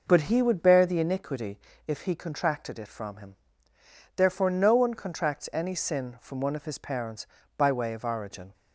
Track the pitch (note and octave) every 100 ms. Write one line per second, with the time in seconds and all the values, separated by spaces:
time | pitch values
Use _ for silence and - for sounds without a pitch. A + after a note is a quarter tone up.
0 | - F3 D3 B3 A#3+ F#3 F#3 F3+ F3+ F3
1 | E3 F#3 - B2+ G#2+ G2+ - _ - D3
2 | - E3 E3+ C#3+ E3+ D3+ - D#3 G#2 -
3 | G#2+ G#2 G2 F#2+ _ _ _ _ _ -
4 | _ - F#3 - F#3 F#3 G3+ A#3+ A#3+ A3+
5 | F#3 E3 D#3 C#3+ - D#3 F3 F3+ - C#3+
6 | B2+ A#2+ - C3 C#3 D3 - C#3 - B2+
7 | A#2 A2 - _ _ - C#3+ B2+ A#2 A2+
8 | A#2 A2+ G2+ - F#2 _ _